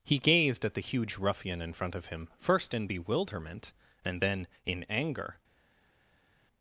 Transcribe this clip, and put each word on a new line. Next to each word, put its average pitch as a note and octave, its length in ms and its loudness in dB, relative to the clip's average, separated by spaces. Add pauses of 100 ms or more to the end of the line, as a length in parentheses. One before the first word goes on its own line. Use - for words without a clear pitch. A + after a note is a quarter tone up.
He D3 140 4
gazed D3+ 480 6
at G#2 80 0
the G#2 80 -2
huge A#2 360 -2
ruffian F#2+ 440 0
in E2 120 -4
front F2 240 -4
of F2+ 120 -8
him E2 300 -8
first - 360 2
in A2 140 -2
bewilderment F#2+ 880 -4 (320)
and F2+ 180 0
then F#2+ 280 0 (180)
in F2+ 240 -2
anger. C3 480 -2 (1200)